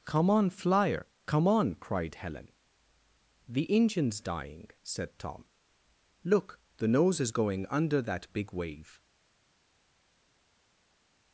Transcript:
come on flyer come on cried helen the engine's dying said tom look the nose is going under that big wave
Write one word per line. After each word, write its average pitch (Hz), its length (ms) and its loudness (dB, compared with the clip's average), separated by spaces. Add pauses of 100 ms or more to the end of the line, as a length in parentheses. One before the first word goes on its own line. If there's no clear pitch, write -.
come 165 260 4
on 208 180 4
flyer 180 580 0 (180)
come 156 220 4
on 190 280 2
cried 85 400 -4
helen 76 360 -10 (960)
the 127 220 -2
engine's 190 500 2
dying 80 520 -8 (100)
said - 380 -8
tom - 260 -12 (800)
look 185 360 0 (180)
the 110 100 0
nose 156 320 4
is 123 120 -2
going 101 380 0
under 147 360 0
that 95 280 -6
big 104 220 -6
wave 82 480 -8 (2250)